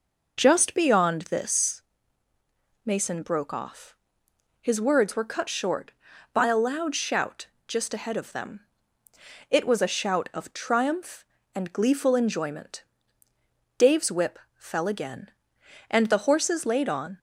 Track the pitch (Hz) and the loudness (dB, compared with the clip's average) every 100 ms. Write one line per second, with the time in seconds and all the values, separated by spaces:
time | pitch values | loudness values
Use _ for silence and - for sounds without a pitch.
0 | _ _ _ - 254 247 - - 247 202 | _ _ _ 4 6 6 2 2 4 4
1 | 175 165 - - - - - - _ _ | 4 0 -4 -4 -2 -2 -2 -4 _ _
2 | _ _ _ _ _ _ _ _ 220 196 | _ _ _ _ _ _ _ _ -4 -2
3 | - 170 160 160 143 131 - - - _ | -2 -6 -2 -4 -2 -8 -10 -14 -20 _
4 | _ _ _ _ _ _ - 220 226 285 | _ _ _ _ _ _ -2 0 2 2
5 | 202 - 220 - - - 196 165 - _ | 2 -2 -4 -6 -6 -4 -2 -4 -6 _
6 | - - - 214 233 226 240 294 330 277 | -20 -20 -4 0 2 2 0 -2 -4 -4
7 | - 214 - - - _ - 226 - 214 | -2 -2 -2 -8 -20 _ -6 -6 -4 -8
8 | - 208 - 127 - 202 _ _ _ _ | -6 -6 -6 -10 -10 -14 _ _ _ _
9 | _ _ - - - 294 226 233 180 - | _ _ -20 -20 2 2 4 0 0 -2
10 | 202 180 - 165 - - - 233 269 349 | 0 -2 -2 -8 -10 -14 0 0 2 -2
11 | - - _ _ _ 196 180 - 233 277 | -8 -20 _ _ _ -8 -6 0 2 2
12 | 269 247 233 175 156 151 - - _ _ | 2 2 0 -2 -6 -8 -14 -20 _ _
13 | _ _ _ _ _ _ _ _ 247 311 | _ _ _ _ _ _ _ _ 6 6
14 | - 175 165 - _ _ - 170 180 202 | 0 -2 -4 -6 _ _ -8 -4 -4 -6
15 | 139 - - _ _ _ - - _ 220 | -8 -12 -16 _ _ _ -20 -20 _ 2
16 | 220 208 240 302 - 330 226 247 254 143 | 4 2 4 2 2 -2 -2 -2 -2 -4
17 | 160 190 | -8 -12